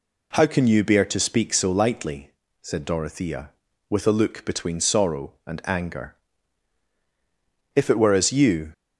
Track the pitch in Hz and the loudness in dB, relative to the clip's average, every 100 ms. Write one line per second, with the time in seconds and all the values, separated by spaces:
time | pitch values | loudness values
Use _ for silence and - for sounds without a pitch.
0 | _ _ _ - 156 151 123 107 101 104 | _ _ _ 2 2 4 4 4 4 2
1 | 98 98 - 120 104 - 95 92 113 113 | 2 -2 -2 -2 -2 -2 0 0 0 -2
2 | 80 71 71 _ _ _ - 82 73 82 | -8 -10 -14 _ _ _ -10 -8 -6 -6
3 | 78 - 87 69 76 _ _ _ _ 104 | -6 -8 -8 -8 -12 _ _ _ _ 0
4 | 110 107 110 - - - 90 85 - 110 | 0 2 0 -2 -8 -6 -6 -4 0 0
5 | 95 71 71 _ - 80 - 92 87 69 | 0 -2 -10 _ -14 -10 -4 -4 -4 -10
6 | 64 _ _ _ _ _ _ _ _ _ | -12 _ _ _ _ _ _ _ _ _
7 | _ _ _ _ _ _ _ - 139 117 | _ _ _ _ _ _ _ -2 2 4
8 | 110 95 90 131 135 82 78 - _ | 4 4 2 2 2 2 -6 -18 _